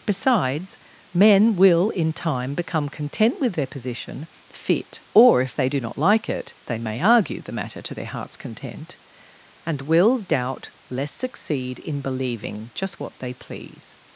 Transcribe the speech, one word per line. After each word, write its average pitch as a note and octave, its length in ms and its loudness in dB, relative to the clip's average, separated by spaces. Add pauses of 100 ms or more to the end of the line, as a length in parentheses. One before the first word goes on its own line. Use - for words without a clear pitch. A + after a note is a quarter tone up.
Besides, F3+ 720 0 (360)
men G#3 420 6
will F3+ 340 6
in D#3+ 240 0
time C3+ 420 -2
become D3+ 340 -2
content G#3+ 500 0
with B3 140 0
their D3 140 0
position; B2 600 -8 (220)
fit - 520 -2 (120)
or, G#3 280 8
if B2+ 140 -4
they C3+ 140 0
do C#3 100 0
not B2 180 -6
like F#3+ 320 2
it, F#2+ 240 -4 (120)
they A#2 120 -4
may A2+ 240 -4
argue F#3 400 2
the - 100 -10
matter G#2+ 300 -6
to - 120 -8
their A2+ 120 -6
hearts' A2+ 320 -8
content, B2 600 -10 (680)
and C#3+ 180 -4
will F3 340 4
doubt C3 540 -4 (180)
less C3 220 -4
succeed C3 680 -4
in C#3+ 220 -4
believing A#2+ 720 -4
just - 260 -6
what A2 200 -10
they B2+ 140 -6
please. - 600 -14 (200)